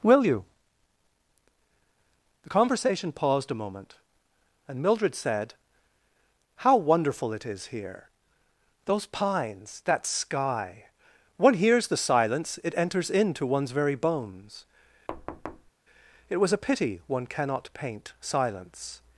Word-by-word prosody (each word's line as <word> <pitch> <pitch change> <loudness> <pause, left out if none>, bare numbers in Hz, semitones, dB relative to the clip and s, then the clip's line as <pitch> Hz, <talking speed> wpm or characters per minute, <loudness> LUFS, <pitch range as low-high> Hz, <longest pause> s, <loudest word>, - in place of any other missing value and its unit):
'Will 255 +5 +8
you?' - - +1 2.0
The - - -20
conversation 225 -5 +2
paused 140 -1 0
a - - 0
moment, 100 -3 -11 0.7
and 135 -1 -9
Mildred 215 +1 +2
said: - - -4 1.0
'How 260 +1 +6
wonderful 160 - +2
it 110 - -10
is 95 -3 -8
here. 100 -8 -11 0.8
Those 200 +1 0
pines, 115 - -4
that - - +1
sky, 135 -1 -3 0.5
one 265 -2 +7
hears 225 +4 +4
the - - -1
silence; 125 +5 +1
it 170 - -3
enters 175 0 0
into 190 -9 +1
one's 140 0 -1
very 145 0 +1
bones. 110 - -4 1.6
It - - -3
was 200 0 +3
a - - +5
pity 190 - -2
one 130 -2 -3
cannot 140 -1 -4
paint 120 -7 -10
silence.' 100 - -4
145 Hz, 115 wpm, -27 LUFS, 115-195 Hz, 2.0 s, Will